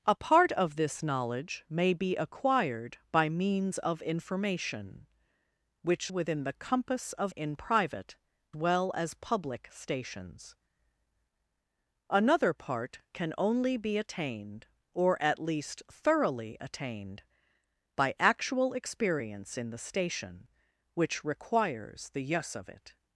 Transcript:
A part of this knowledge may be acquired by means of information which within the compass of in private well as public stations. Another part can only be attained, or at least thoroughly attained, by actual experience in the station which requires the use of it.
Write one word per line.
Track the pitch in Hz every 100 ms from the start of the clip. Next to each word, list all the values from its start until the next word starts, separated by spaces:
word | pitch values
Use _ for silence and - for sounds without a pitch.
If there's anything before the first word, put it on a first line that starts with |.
| -
A |
part | 208 - 320 359
of | - 175 147
this | 151 -
knowledge | 151 135 120 123 165 - _
may | 160 185
be | 175 185
acquired | 180 156 - 269 262 165 113 120 - _
by | 160 156
means | 165 196 196 190 -
of | 165 160
information | - 165 - 190 208 180 - 113 98 - - _ _ _ _ _ _ _
which | 165 175 -
within | 185 165 151
the | 135
compass | - - 254 - 254 -
of | - 196
in | - 151
private | 147 - 226 170 101 - - _ _ _
well | 151 170 180 185
as | - 165
public | - - 226 151 120 -
stations. | - - 135 120 101 90 - - _ _ _ _ _ _ _ _ _ _ _ _ _ _ _ _
Another | 196 220 320 208
part | 156 - 120 117 - _
can | - 165 -
only | 202 240 254 254
be | 214 208
attained, | 214 - 147 110 104 107 - _ _
or | 175 180 180
at | 151 -
least | 160 156 - - -
thoroughly | - - 320 208 127 110 -
attained, | 131 - 135 107 98 98 _ _ _ _ _ _ _ -
by | 135 -
actual | 190 - - 254 262
experience | 247 - - 208 151 113 101 98 -
in | 117
the | 113
station | - 196 175 - 95 87 - _ _ _ _
which | - 160 -
requires | 147 143 - 233 202 117 107 - -
the | 139
use | 131 170 -
of | 110 90
it. | - - _ _